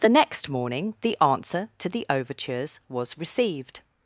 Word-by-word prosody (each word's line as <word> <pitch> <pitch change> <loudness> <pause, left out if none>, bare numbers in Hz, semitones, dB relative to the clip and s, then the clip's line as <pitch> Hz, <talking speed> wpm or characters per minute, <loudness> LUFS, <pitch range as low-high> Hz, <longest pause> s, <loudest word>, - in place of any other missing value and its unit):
The 220 - +8
next 295 - +6
morning 130 - -2
the 230 -1 +1
answer 175 +8 +3
to - - -3
the 230 +6 -4
overtures 135 +1 -2
was 125 +2 -4
received. 170 - -1
150 Hz, 150 wpm, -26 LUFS, 130-215 Hz, -, The